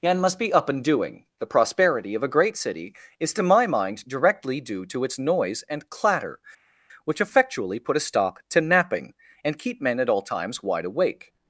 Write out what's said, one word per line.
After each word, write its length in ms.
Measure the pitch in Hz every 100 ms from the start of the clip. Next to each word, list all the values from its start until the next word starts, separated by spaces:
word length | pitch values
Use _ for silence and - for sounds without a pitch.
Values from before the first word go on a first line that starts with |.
And 160 | 170 185
must 200 | 185 185
be 120 | 226
up 160 | 175 -
and 160 | 139
doing. 420 | 123 139 78 - _ _
The 60 |
prosperity 680 | - 131 113 - 185 127 101
of 80 | 107
a 40 | 131
great 300 | 147 208 214
city 380 | 117 82 87 - - _
is 140 | 160
to 100 | -
my 240 | 180 208 240
mind 360 | 120 95 107 127
directly 520 | 131 170 208 135 135
due 260 | 117 98 92
to 160 | 127
its 160 | 135 -
noise 440 | 135 180 95 - -
and 200 | 151 -
clatter, 480 | - 214 175 85 - - - _ _ _ - -
which 160 | 160
effectually 580 | 202 262 262 - 92 107
put 160 | - 147
a 40 |
stop 400 | - 110 95 - _
to 100 | 170
napping, 540 | 160 180 175 87 65 _ _ _
and 140 | 147 147
keep 220 | - 247
men 180 | 135 120
at 120 | 120
all 120 | 101
times 400 | - 95 92 -
wide 220 | 98 85
awake." 480 | 87 123 170 - - _